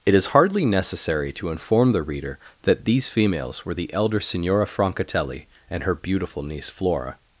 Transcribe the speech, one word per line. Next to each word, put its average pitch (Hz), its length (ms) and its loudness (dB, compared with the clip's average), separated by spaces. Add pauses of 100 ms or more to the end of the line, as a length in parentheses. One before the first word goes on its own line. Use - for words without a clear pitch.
It 101 120 4
is 95 120 4
hardly 190 380 4
necessary 90 680 0
to - 160 -6
inform 113 420 2
the 95 100 2
reader 69 380 -8 (240)
that - 220 2
these 123 220 2
females 82 580 0
were 87 100 -4
the 87 180 -6
elder 107 260 0
Signora 92 460 0
Francatelli 90 800 -2 (240)
and 82 140 -4
her 92 100 0
beautiful 90 480 -4
niece 73 280 -8
Flora. 73 480 -2 (240)